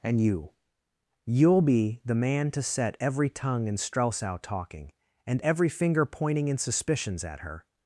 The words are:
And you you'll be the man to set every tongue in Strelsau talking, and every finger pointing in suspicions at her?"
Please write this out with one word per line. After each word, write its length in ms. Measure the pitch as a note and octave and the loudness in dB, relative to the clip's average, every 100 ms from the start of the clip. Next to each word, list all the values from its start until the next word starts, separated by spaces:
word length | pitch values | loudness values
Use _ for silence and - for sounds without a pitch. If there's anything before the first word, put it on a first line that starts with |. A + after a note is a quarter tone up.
And 180 | A2+ A#2 | 2 2
you 300 | A2 F2+ D2 _ _ _ _ _ _ _ | 4 2 -6 _ _ _ _ _ _ _
you'll 360 | - B2 D#3+ F#3 | -2 4 6 6
be 400 | D3+ A#2 G#2+ A#2 | 6 4 2 -2
the 120 | A#2 | -2
man 360 | A#2 B2 C#3+ D3 | 0 0 0 -2
to 100 | C#3+ | -4
set 360 | B2+ - A2+ - | -4 -2 -2 -2
every 300 | C#3 C3+ C#3+ | -4 0 -2
tongue 380 | - C3+ B2 A2 | -2 -2 0 -2
in 80 | G#2 | -2
Strelsau 640 | - B2+ A#2+ - G2+ F2+ | -4 0 0 -2 -6 -8
talking, 500 | - G2 E2+ D#2 C#2+ _ _ _ - | -6 -8 -6 -12 -16 _ _ _ -4
and 160 | B2+ | 0
every 300 | D3+ D#3+ E3+ | 0 2 0
finger 360 | - E3+ D#3+ | 2 0 2
pointing 440 | D3 - D3+ D3+ D3 | 0 -2 -2 0 0
in 80 | C3+ | -2
suspicions 680 | - - - C#3+ - F2 | -2 -4 -2 -2 -2 -6
at 180 | E2 D2+ | -8 -10
her?" 260 | D#2 D#2+ _ _ | -10 -12 _ _